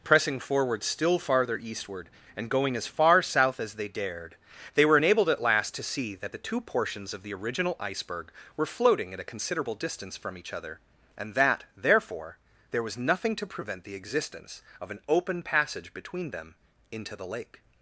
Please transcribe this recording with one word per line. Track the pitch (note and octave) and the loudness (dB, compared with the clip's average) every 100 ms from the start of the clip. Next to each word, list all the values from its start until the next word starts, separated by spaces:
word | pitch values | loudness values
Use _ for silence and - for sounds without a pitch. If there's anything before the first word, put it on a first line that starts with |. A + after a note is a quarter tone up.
Pressing | - D#3 - C3+ | 6 4 6 -6
forward | - C#3 C3 A2 | 0 2 2 0
still | - - E3 F3+ | -4 0 2 2
farther | - C3 A#2+ A2 | 4 2 4 -2
eastward, | A2+ A2 - F#2+ E2+ - - | -4 -8 -8 -10 -10 -20 -14
and | - A2+ | -10 0
going | C3+ C#3 | 2 2
as | A#2+ - | -2 -4
far | - D#3+ F3+ | 4 8 8
south | - C#3 C3 B2 | 6 4 4 2
as | A2 | -8
they | G#2+ G#2 | -6 -6
dared, | G#2+ G2 E2+ E2 - _ - - | -4 -4 -6 -12 -16 _ -20 -2
they | - | 4
were | D3+ | 6
enabled | D3+ D#3+ G#3+ F3 | 8 6 6 4
at | D3 | 4
last | A#2 G#2+ - | 4 4 2
to | - | -8
see | A#2 - A#2 F#2+ | -6 -4 -4 -6
that | G2+ | -8
the | - | -8
two | - A#3 | -6 -6
portions | - B2+ G#2+ G#2 G2 | -2 -2 0 -4 -8
of | G2 | -10
the | G2+ | -8
original | G2 A2 B2 F3+ - | -6 -6 -2 -2 -2
iceberg | G2+ F#2+ - F2 E2 - - - | -6 -6 -8 -8 -10 -18 -14 -4
were | D3 | -4
floating | - A#3+ E3+ F#2 | 4 4 4 0
at | F#2 | -8
a | F2+ | -8
considerable | A2 - E3 A#2+ G#2+ | -8 -4 -2 -2 -4
distance | E3 - F#2+ - | -6 -6 -10 -8
from | G2+ F2+ | -8 -8
each | - | -8
other, | F2+ D#2+ D#2 _ _ _ - | -8 -8 -12 _ _ _ -10
and | G#2+ | -4
that, | A2 C3+ A#2+ - - | 2 2 2 -6 -4
therefore, | B2 G#3+ - E2+ D#2+ - _ _ _ | 4 4 2 -10 -10 -16 _ _ _
there | A#2+ | -2
was | A2+ A#2+ | -2 -2
nothing | B2+ F3+ A3+ A3 | 0 0 0 -4
to | F#3+ | -6
prevent | - G#2 F#2 G#2 | -8 -8 -8 -8
the | G2 | -10
existence | G2 C#3 - E2+ - - - - | -4 -4 -4 -12 -16 -18 -20 -14
of | F#2 | -10
an | G2+ - | -10 2
open | E3 F3 F3 | 2 2 -6
passage | - D#3 D3+ F#2+ E2+ | 0 0 0 -6 -10
between | - - F3+ E3 | -14 -10 -8 -6
them | F2 D#2+ - _ _ _ | -8 -12 -20 _ _ _
into | A2+ G2+ G#2 | -10 -8 -10
the | F#2 | -8
lake. | A#2 - - _ _ | -8 -10 -18 _ _